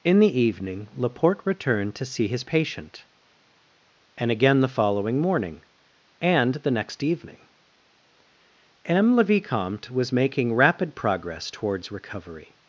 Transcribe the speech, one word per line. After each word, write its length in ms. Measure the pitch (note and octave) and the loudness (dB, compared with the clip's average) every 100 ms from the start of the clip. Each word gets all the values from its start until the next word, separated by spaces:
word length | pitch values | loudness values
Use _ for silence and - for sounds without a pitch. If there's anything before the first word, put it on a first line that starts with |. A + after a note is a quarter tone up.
In 160 | E3 G3 | 4 6
the 200 | G#3+ B2+ | 6 4
evening 480 | A#2 F#2 F#2+ F#2 A2 B2+ | 2 0 -8 -10 -12 -4
Laporte 440 | B2 - E3 G3 | -4 2 0 2
returned 480 | G3 F#3+ - G#2+ G2+ | -4 -4 -2 0 -2
to 120 | - | -6
see 220 | B2+ - G#2 | -10 -2 -2
his 160 | B2 | -2
patient, 640 | - D#3+ D#3 - - - _ _ _ _ _ _ _ _ _ _ _ - | -2 -2 -2 -8 -16 -20 _ _ _ _ _ _ _ _ _ _ _ -4
and 120 | A#2 | -2
again 300 | A2+ C3 C#3 | 4 4 4
the 80 | C3 | 2
following 540 | C3 G#2 G2+ G#2 B2+ | 2 0 0 -2 -2
morning, 420 | F3 E3+ F#2 D2+ _ _ _ _ _ _ | 0 -2 -4 -10 _ _ _ _ _ _
and 340 | E3+ E3 A#2+ | 0 2 2
the 160 | C3+ C#3+ | 0 -2
next 300 | A#2 G#2 - | -2 -4 -6
evening. 360 | C#3+ E3+ - - _ _ _ _ _ _ _ _ _ _ _ _ _ _ | -4 -4 -8 -20 _ _ _ _ _ _ _ _ _ _ _ _ _ _
M. 300 | - F3 A3 | -2 2 4
le 80 | B3 | 4
Vicomte 640 | G3+ G#3 - A#2 F#2 G#2 - | 4 2 0 -4 -2 -6 -4
was 240 | B2+ B2+ | -4 0
making 440 | B2 C3+ C3+ A#2+ | 2 0 0 -2
rapid 400 | A#2 C#3+ F3 E3+ | 4 4 4 -6
progress 560 | - A2+ F#2 E2+ D#2+ - | -2 -2 -2 -4 -10 -12
towards 420 | - G#2 F#2+ - | -6 -4 -4 -6
recovery. 640 | G2+ - G2+ F2 D#2+ D#2 _ | -14 -12 -14 -14 -18 -18 _